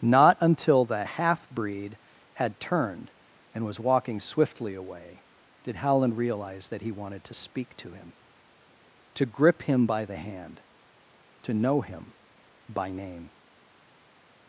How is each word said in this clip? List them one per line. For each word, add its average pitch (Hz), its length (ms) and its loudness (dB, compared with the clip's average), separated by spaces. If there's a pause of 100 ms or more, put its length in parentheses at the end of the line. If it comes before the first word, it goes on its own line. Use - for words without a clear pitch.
Not 135 380 8
until 151 440 4
the 110 200 -2
half 170 480 -2
breed 104 480 -6 (340)
had - 260 -4
turned 120 520 -2 (420)
and 113 100 -4
was 104 160 -6
walking 120 400 0
swiftly 120 540 -2
away 90 480 -12 (420)
did 117 140 -8
Howland 135 400 2
realize 104 520 -4
that 104 120 -8
he 107 100 -6
wanted 98 340 -10
to - 100 -16
speak - 460 -10
to 92 120 -16
him, 87 220 -20 (1000)
to 131 120 0
grip 147 360 4
him 123 260 4
by 107 180 -2
the 98 140 -8
hand, 90 420 -12 (840)
to 120 100 -4
know 127 260 2
him 90 320 -12 (560)
by 98 220 -4
name. 90 400 -10 (1200)